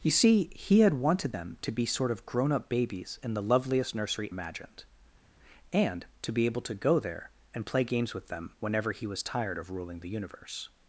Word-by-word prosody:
You 155 - +3
see, 220 -5 +7
He 205 +1 +5
had 210 -8 +8
wanted 145 +1 +1
them 85 -4 -8
to - - -3
be 120 +1 0
sort 125 +1 +1
of 110 - -5
grown 130 +4 +1
up 140 - -1
babies 120 -7 -2
in 115 -3 -4
the 105 -1 -2
loveliest 130 +3 +2
nursery 105 -1 -2
imagined, 90 -3 -10 0.9
and - - +2 0.2
to - - -4
be 115 +1 +3
able 120 +1 -1
to 110 - -5
go 95 - +4
there - - -8 0.2
and 110 -3 -6
play 130 +2 +2
games 120 -1 -1
with 95 - -9
them 85 -1 -8
whenever 110 +1 0
He 105 +2 -7
was 100 -2 -3
tired 110 -7 -3
of 95 - -9
ruling 90 -2 -8
the 90 +1 -11
universe. 105 -2 -8
115 Hz, 210 wpm, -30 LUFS, 100-130 Hz, 0.9 s, had